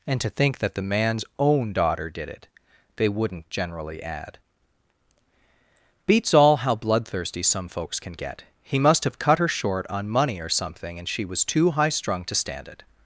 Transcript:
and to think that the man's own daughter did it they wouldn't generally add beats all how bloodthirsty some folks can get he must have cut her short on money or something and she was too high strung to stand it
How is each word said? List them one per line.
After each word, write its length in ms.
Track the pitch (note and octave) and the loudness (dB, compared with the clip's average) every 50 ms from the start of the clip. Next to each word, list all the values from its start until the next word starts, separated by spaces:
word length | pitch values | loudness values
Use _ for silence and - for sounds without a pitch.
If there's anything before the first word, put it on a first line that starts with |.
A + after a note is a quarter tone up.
| _ | _
and 120 | - C3+ A#2+ | -2 -2 -2
to 100 | - G#2+ | -2 -4
think 260 | - - C#3+ C#3+ - - | 0 2 2 2 2 0
that 140 | - G2 _ | -4 -2 _
the 80 | G2+ | -4
man's 420 | F#2+ G2 G2+ G#2 A2 A2+ A2+ A2 - - _ | -4 -2 0 0 0 0 -2 -2 -6 -10 _
own 360 | - C#3+ D3 D3+ C#3 A#2+ G#2+ F#2+ | 0 2 4 4 4 2 0 0
daughter 360 | F#2+ E2+ D#2+ E2 D#2+ D#2 E2 | 2 2 2 2 0 -4 -8
did 180 | D#2+ E2+ D2+ | -8 -8 -8
it 200 | D2+ - - - _ _ _ _ _ _ _ _ _ _ | -8 -10 -14 -16 _ _ _ _ _ _ _ _ _ _
they 120 | - A2 | 0 0
wouldn't 420 | G#2+ G2+ G#2+ A2 A2 F#2 E2+ E2 _ | 0 2 0 -2 -2 -4 -8 -12 _
generally 500 | - G2+ F2+ F2 E2+ E2 D#2 D#2 D#2+ D#2+ | -6 -6 -6 -6 -6 -8 -8 -8 -8 -8
add 380 | - E2 D#2+ D2 - - - _ _ _ _ _ _ _ _ _ _ _ _ _ _ _ _ _ _ _ _ _ _ _ _ _ _ _ _ _ _ _ _ _ _ | -8 -8 -8 -8 -10 -12 -16 _ _ _ _ _ _ _ _ _ _ _ _ _ _ _ _ _ _ _ _ _ _ _ _ _ _ _ _ _ _ _ _ _ _
beats 260 | - G#3 A3+ - - - | 4 4 4 4 6 8
all 240 | D3+ C#3+ D3 D3+ | 8 8 8 6
how 180 | B2+ A#2+ C3+ A#2 | 4 2 -2 -2
bloodthirsty 680 | A2 - G#2+ A2 A2+ A2+ - - F#2 F2 - - F2 F2 | 0 2 2 2 2 2 -2 -6 -6 -6 -6 -6 -2 -2
some 260 | - - G2 F2+ F2 | 0 -2 -2 -6 -6
folks 300 | - F2 E2 - - - | -8 -8 -8 -6 -8 -10
can 140 | - F#2+ E2+ | -10 -10 -10
get 320 | - D2 C#2 - - - _ _ _ _ | -8 -10 -10 -10 -12 -16 _ _ _ _
he 160 | - - C3+ | -4 -2 4
must 240 | C#3 D3 E3 - - | 4 4 4 4 0
have 160 | - - _ | -2 -4 _
cut 180 | - D3+ D#3 | 4 4 4
her 100 | E3 F3 | 4 4
short 380 | D#3+ - - - G#2 F#2+ F#2+ F#2 - | -2 -2 -2 -2 -2 -2 -2 -4 -4
on 200 | - G2+ G2+ G#2 | -6 -6 -4 0
money 300 | A2+ B2+ D3 C#3 G#2 F2 | 0 0 0 0 -2 -6
or 100 | E2 E2 | -4 -2
something 480 | - - F#2+ F2 E2+ - - E2+ E2+ | -2 -2 -2 -4 -8 -10 -12 -10 -10
and 100 | F2 F2 | -10 -8
she 160 | - - - G#2 | -8 -6 -4 -4
was 220 | F2+ F#2 - - | -4 -2 -2 -2
too 260 | - - D#3 E3 F3 | 0 2 2 2 2
high 180 | C#3+ D3+ D3+ D#3 | 2 2 0 0
strung 340 | D3 - - - F#2+ F2+ F2+ | 0 -2 -2 -2 -4 -4 -4
to 100 | - - | -4 -4
stand 320 | - - - C#2+ C#2 B1 | -4 -4 -4 -8 -10 -10
it 160 | B1 - - - _ _ _ _ | -14 -18 -18 -20 _ _ _ _